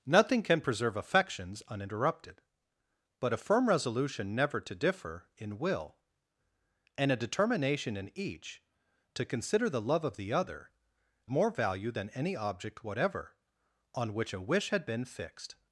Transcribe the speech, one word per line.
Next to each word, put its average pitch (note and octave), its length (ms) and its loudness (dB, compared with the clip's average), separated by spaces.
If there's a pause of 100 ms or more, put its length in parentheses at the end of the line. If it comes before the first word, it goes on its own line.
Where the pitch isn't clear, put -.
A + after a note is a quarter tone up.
Nothing A3 380 6
can E3 180 4
preserve A2+ 360 0
affections G#2 680 0
uninterrupted G#2+ 760 -4 (800)
but B2 100 2
a A2 60 2
firm A#3 320 4
resolution B2+ 640 0
never C3 240 0
to - 160 -8
differ F2+ 640 -4
in G#2 220 -8
will, A2+ 360 -4 (1000)
and C#3 140 2
a C3 40 6
determination C#3 800 0
in G2 200 -6
each G2 480 -8 (500)
to C3 100 -2
consider G#3+ 460 2
the C3+ 100 0
love C#3+ 240 2
of C3+ 140 -2
the G2+ 160 -4
other F2 380 -2 (580)
more D#3+ 200 4
value G#2 420 0
than G#2+ 200 -4
any E3+ 240 -2
object G#2 480 -6
whatever A2+ 540 -4 (580)
on A2+ 180 -2
which A2 200 -2
a F#2+ 80 -6
wish D3+ 280 0
had F#3+ 160 -2
been A#2+ 200 -4
fixed. - 500 -12 (160)